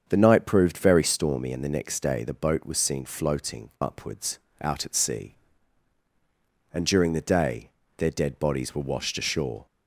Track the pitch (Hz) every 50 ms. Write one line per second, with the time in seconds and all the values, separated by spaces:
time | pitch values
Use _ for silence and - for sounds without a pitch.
0 | _ _ - 98 107 113 113 - - - - 98 90 87 - - - 95 90 82
1 | 76 - - - 87 76 69 62 64 64 64 64 67 71 73 71 - - - -
2 | - 73 65 58 57 64 67 _ - 78 80 - - - 78 - - - 73 67
3 | 65 - - - 80 76 73 71 - - - 57 53 - _ _ 71 - - -
4 | - - - 98 - - - - _ _ _ _ - 76 73 - - - - -
5 | - - 62 52 50 53 _ _ _ _ _ _ _ _ _ _ _ _ _ _
6 | _ _ _ _ _ _ _ _ _ _ _ _ _ _ - 85 87 - 98 95
7 | 87 82 80 78 - - 95 87 78 65 58 57 60 _ _ _ _ _ _ -
8 | 82 80 - - 76 71 64 _ 76 73 69 65 64 - - 73 71 67 69 -
9 | - - - - - - - 82 73 62 57 52 - _ _ _ _